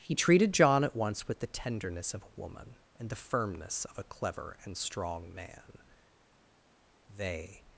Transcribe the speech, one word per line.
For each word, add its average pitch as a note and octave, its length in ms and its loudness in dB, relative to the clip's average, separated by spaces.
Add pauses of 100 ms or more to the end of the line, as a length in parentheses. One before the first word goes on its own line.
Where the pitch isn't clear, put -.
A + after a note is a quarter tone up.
He - 120 -2
treated F#3 360 8
John C#3 320 8
at - 120 -2
once G#2+ 320 -2
with - 140 -4
the A#2 60 -4
tenderness F#2+ 680 -6
of G#2 80 -10
a - 180 -14
woman - 360 -12 (200)
and A2+ 140 -8
the A2+ 40 -4
firmness G2+ 720 -4
of - 140 -12
a - 40 -10
clever - 640 -8
and G2 100 -10
strong E2+ 580 -6
man. - 440 -16 (1300)
They F#2+ 540 -8 (140)